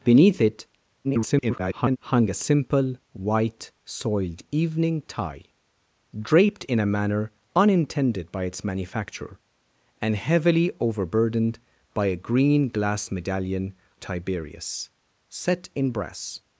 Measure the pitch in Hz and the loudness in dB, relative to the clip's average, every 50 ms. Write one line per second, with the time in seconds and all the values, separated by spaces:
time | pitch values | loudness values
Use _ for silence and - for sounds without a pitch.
0 | _ 120 117 131 170 208 - - 117 107 - - - _ _ _ _ _ _ _ | _ 8 8 8 8 8 6 4 0 0 0 -2 -20 _ _ _ _ _ _ _
1 | _ 135 131 117 110 - - 139 - 117 - - 92 92 - - - 123 131 - | _ -2 -2 0 0 2 0 0 2 0 -2 -2 -4 -6 -2 0 0 0 0 -2
2 | - - 127 120 113 98 90 - - - 147 147 131 _ - 139 135 131 127 - | -2 0 2 2 4 2 0 -4 0 0 0 0 2 _ 0 0 0 0 -4 -10
3 | _ _ _ - 95 104 107 110 113 110 - _ - - _ _ _ - - - | _ _ _ -6 -2 0 2 2 0 0 -4 _ -20 -20 _ _ _ -16 -14 -6
4 | - 113 107 101 95 87 85 87 - _ - 151 165 165 160 160 165 165 165 156 | -2 -2 0 0 -2 -2 -6 -10 -10 _ -2 -2 0 0 0 -2 -2 0 -2 -4
5 | - - - - 98 78 71 67 - _ _ _ _ _ _ _ _ _ _ _ | -6 -8 -8 -6 -6 -6 -8 -12 -18 _ _ _ _ _ _ _ _ _ _ _
6 | _ _ - 107 107 - 151 170 208 208 202 - - - 123 110 104 101 101 104 | _ _ -12 -10 -2 2 4 4 4 4 0 -6 -6 -2 0 0 2 2 0 0
7 | 104 104 104 104 107 113 _ _ _ _ _ 175 202 208 196 180 156 - - 147 | 0 0 0 -2 -2 -6 _ _ _ _ _ 2 4 4 4 2 0 0 -2 -2
8 | 135 127 107 98 80 - - 95 92 92 90 - - 101 92 95 92 - - 113 | 0 0 -2 -2 -8 -6 -6 -4 -4 -4 -6 -6 -6 -6 -4 -4 -6 -6 -6 -8
9 | 101 - - - - - 98 _ _ _ _ _ _ _ _ _ _ _ _ _ | -6 -6 -10 -12 -12 -14 -14 _ _ _ _ _ _ _ _ _ _ _ _ _
10 | - 110 107 101 - 127 165 170 147 175 165 165 170 175 - _ 120 117 107 107 | -2 -2 -2 -2 0 0 0 2 4 4 4 4 2 0 0 _ -2 -2 0 -2
11 | 95 87 107 110 117 113 110 113 113 113 113 - _ _ _ _ _ _ _ 107 | -4 0 2 2 2 2 2 0 0 0 -2 -6 _ _ _ _ _ _ _ 0
12 | 101 98 92 87 - - 117 127 135 147 147 147 143 120 - 110 104 104 104 101 | 0 0 0 -2 -4 0 2 4 4 4 4 4 2 2 0 0 0 0 -2 -2
13 | - - 95 92 85 98 95 95 95 92 95 92 95 95 95 _ _ _ _ _ | -4 -6 -6 -4 -2 -2 -2 -2 -2 -2 -2 -2 -2 -4 -6 _ _ _ _ _
14 | - - 92 90 87 95 92 85 78 76 80 85 - - - - - _ _ _ | -8 -6 -6 -6 -4 -4 -4 -4 -6 -8 -12 -12 -12 -10 -10 -10 -12 _ _ _
15 | _ _ _ _ _ _ - - - - 185 180 180 - _ 143 135 131 117 113 | _ _ _ _ _ _ -16 -6 -4 -4 -4 -4 -6 -10 _ -2 -2 -2 -2 -4
16 | 87 - - - - - - - _ _ _ | -6 -6 -10 -14 -14 -14 -14 -16 _ _ _